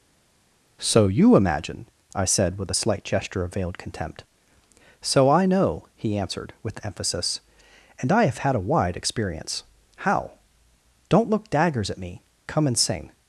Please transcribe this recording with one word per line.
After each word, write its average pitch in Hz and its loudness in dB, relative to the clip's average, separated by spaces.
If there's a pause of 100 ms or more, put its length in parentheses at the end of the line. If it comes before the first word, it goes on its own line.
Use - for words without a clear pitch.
(800)
"So 107 4
YOU 180 6
imagine!" 85 0 (260)
I 98 0
said, 92 0
with 95 -6
a 92 -2
slight 101 -2
gesture - -4
of 87 -4
veiled 90 -6
contempt. - -10 (800)
"So 135 4
I 175 4
KNOW!" 147 0
he 107 -4
answered, - -6
with - -10
emphasis - -6 (640)
"And 131 0
I 220 4
have 123 -2
had 135 0
a 92 -4
wide 107 0
experience. - -6 (360)
How - -2 (760)
don't 226 4
look 214 -2
daggers 147 0
at - -8
me! 87 -14 (220)
come 151 0
and 120 0
sing!" - -4 (160)